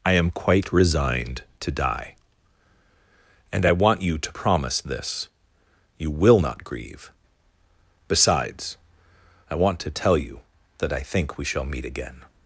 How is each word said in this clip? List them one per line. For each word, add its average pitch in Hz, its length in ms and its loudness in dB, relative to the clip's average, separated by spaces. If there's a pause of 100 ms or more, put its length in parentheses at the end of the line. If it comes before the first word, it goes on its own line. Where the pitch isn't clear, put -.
I 92 80 4
am 85 180 2
quite - 420 2
resigned 67 680 2 (160)
to - 120 -6
die; 67 440 -4 (1400)
and 98 140 0
I 87 60 4
want 98 300 2
you 85 160 -2
to - 160 -10
promise 76 500 -2
this - 460 -10 (720)
you 80 120 -4
will 95 300 8
not 71 260 -2
grieve... - 480 -14 (960)
Besides, - 680 0 (760)
I 78 40 -6
want 90 260 2
to - 100 -8
tell 90 260 2
you 65 240 -6 (360)
that 71 160 -4
I 67 80 -4
think 78 360 -4
we 71 80 -8
shall 69 200 -4
meet 64 200 -8
again."... 64 360 -10 (240)